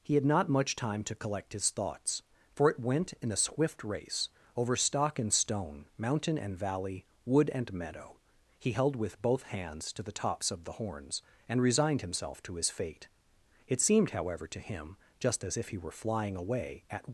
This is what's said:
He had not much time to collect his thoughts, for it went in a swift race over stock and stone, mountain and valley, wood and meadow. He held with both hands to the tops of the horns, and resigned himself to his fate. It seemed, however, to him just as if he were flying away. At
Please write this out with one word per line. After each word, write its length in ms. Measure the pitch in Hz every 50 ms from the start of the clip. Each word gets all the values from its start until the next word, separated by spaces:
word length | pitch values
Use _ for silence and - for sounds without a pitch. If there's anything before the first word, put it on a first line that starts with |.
| _
He 120 | - 147
had 100 | 143 131
not 240 | 143 151 175 202 175
much 260 | 139 135 135 - -
time 280 | - 127 113 104 107 101
to 100 | - 110
collect 380 | _ - 107 104 95 - _ -
his 160 | 104 - -
thoughts, 540 | - - 101 85 71 - _ - - - _ _ _ _ _ _ _
for 140 | - 143 151
it 100 | - -
went 340 | 117 123 131 156 185 - - _
in 100 | - 117
a 60 | 101
swift 460 | - - - - - 156 156 - - -
race 460 | 107 101 80 - - - - - - _ _ - - _
over 200 | 120 120 120 127
stock 440 | 117 - - - 143 143 151 - -
and 120 | 117 104
stone, 540 | - - - - 110 101 90 78 73 73 76 - _
mountain 400 | - 110 120 147 156 - 165 156
and 200 | 147 101 101 95
valley, 480 | 87 101 98 95 95 95 98 95 92 - _ _ _ _
wood 240 | 120 127 147 151 151
and 200 | - 131 120 -
meadow. 460 | 95 87 82 80 78 - - - - _ _ _ _ _ _ _ _
He 140 | _ - 131
held 240 | 110 135 131 147 135
with 260 | 117 110 95 - -
both 220 | - 120 127 131 -
hands 480 | - - 98 90 82 76 80 - - -
to 100 | - 90
the 80 | 104
tops 400 | - - - 107 87 - - -
of 120 | 101 85 82
the 100 | 87 -
horns, 480 | - 117 101 80 71 71 71 - - _ - - _ _
and 140 | - 117 127
resigned 400 | 123 127 117 135 151 156 147 110
himself 400 | - 87 87 - 95 73 67 - -
to 120 | - 92
his 140 | 85 82 -
fate. 380 | - - 98 80 76 - - - _ _ _ _ _ _ _ _ _ _ _
It 120 | - 131 123
seemed, 320 | - - 208 220 190 -
however, 360 | - 98 80 90 85 - 80
to 120 | - - 98
him 380 | - - 107 82 76 82 98 _ _ _ _ _
just 240 | - 127 - - -
as 140 | 92 -
if 120 | 117 113 -
he 80 | 113
were 140 | 92 85 80
flying 440 | - - - 113 110 110 107 101 98
away. 480 | 90 87 98 123 123 85 69 80 92 _ _
At 140 | - 101 - -